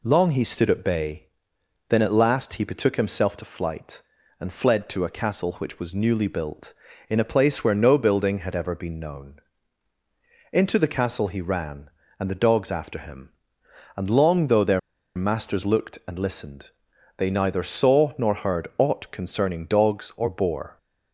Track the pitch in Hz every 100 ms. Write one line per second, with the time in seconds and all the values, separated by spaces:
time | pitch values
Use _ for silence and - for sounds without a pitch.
0 | 113 156 185 131 113 - 113 - 95 85
1 | 78 78 _ _ _ _ _ _ _ 113
2 | 107 107 113 127 - - 104 98 135 -
3 | 107 - 101 - - - 85 80 - -
4 | _ _ _ _ 90 - 127 107 - 98
5 | 85 - 110 104 87 - 78 - 87 98
6 | 113 110 101 87 78 - - _ - -
7 | _ 110 110 139 143 - 117 101 117 143
8 | 113 101 98 98 90 87 85 85 85 80
9 | 78 71 69 73 _ _ _ _ _ _
10 | _ _ _ _ _ - 196 214 156 -
11 | 120 - 101 98 87 90 78 71 73 _
12 | _ _ 98 95 117 113 98 85 78 82
13 | 76 67 67 _ _ _ _ - - -
14 | 98 120 156 180 147 110 98 95 _ _
15 | _ 90 98 110 - 98 98 107 - -
16 | - 87 95 - 76 71 - _ _ _
17 | _ - 95 98 95 92 85 - 135 139
18 | 151 - 110 101 101 87 - - 139 -
19 | - - 90 - 98 85 82 104 107 104
20 | - - 117 87 92 73 - _ _ _
21 | _